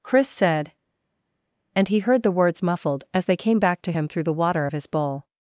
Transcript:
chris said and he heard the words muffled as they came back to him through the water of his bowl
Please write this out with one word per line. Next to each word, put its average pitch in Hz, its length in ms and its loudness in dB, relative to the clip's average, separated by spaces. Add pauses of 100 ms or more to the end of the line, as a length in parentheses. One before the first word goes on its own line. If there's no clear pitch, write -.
chris 269 260 2
said 156 420 0 (1040)
and 190 140 2
he 208 100 2
heard 233 240 2
the 202 80 2
words 175 320 0
muffled 170 500 -2
as 185 120 0
they 180 120 0
came 220 240 0
back 180 220 0
to - 120 -6
him 156 180 -2
through 160 160 -4
the 160 80 0
water 165 340 0
of 143 80 -4
his 147 140 -6
bowl 143 400 -4 (240)